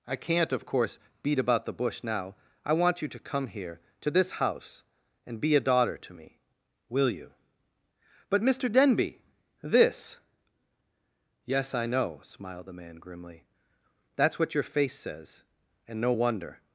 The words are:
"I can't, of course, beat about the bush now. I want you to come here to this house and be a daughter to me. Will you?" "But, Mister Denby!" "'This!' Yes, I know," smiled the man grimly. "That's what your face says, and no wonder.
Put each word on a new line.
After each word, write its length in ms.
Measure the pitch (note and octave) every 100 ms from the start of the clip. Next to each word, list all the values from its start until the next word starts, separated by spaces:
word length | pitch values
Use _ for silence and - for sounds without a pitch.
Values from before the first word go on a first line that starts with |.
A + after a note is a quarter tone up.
| -
"I 80 |
can't, 360 | C3 - E3+ E3
of 140 | B2
course, 320 | - C3 A2+ - _ _
beat 160 | C#3+ C#3
about 280 | A#2+ A#2
the 80 | -
bush 300 | F#2+ B2 -
now. 320 | A#2 G#2+ F#2 - _ _
I 80 | -
want 280 | D#3+ F3 F3
you 60 | D3+
to 120 | A#2
come 280 | - C#3+ B2+
here 320 | G2+ F2+ E2+ _ _
to 100 | D3
this 200 | D#3 F3+
house 520 | - B2+ D#2+ - - _ _ _ _
and 160 | - A2
be 140 | D3+
a 120 | D3 B2
daughter 300 | B2+ A2+ D#2+
to 160 | -
me. 280 | F2 D#2+ _ _ _ _ _ _
Will 220 | B2+ C3+
you?" 240 | F2 C2+ _ _ _ _ _ _ _ _ _ _
"But, 120 | G3
Mister 280 | A#3 C4 B3
Denby!" 520 | A#3 C#4+ E3+ F#2 - _ _ _ _
"'This!' 580 | D#3 A#3 F3 - - - _ _ _ _ _ _ _ _ _ _ _ _
Yes, 300 | - C3+ C3+
I 120 | B2 A#2
know," 340 | B2+ G2+ D2
smiled 440 | - - F#2+ F2+ F2+
the 120 | F2+
man 200 | E2+ E2
grimly. 480 | F2+ F2 F2 E2 _ _ _ _ _ _ _ -
"That's 220 | D3+ -
what 160 | E3
your 100 | D3+
face 300 | - D3+ C#3
says, 520 | - - D#2 D#2+ - _ _ _ _ -
and 120 | A2
no 120 | B2
wonder. 500 | A#2 A#2+ G#2+ D#2+ - _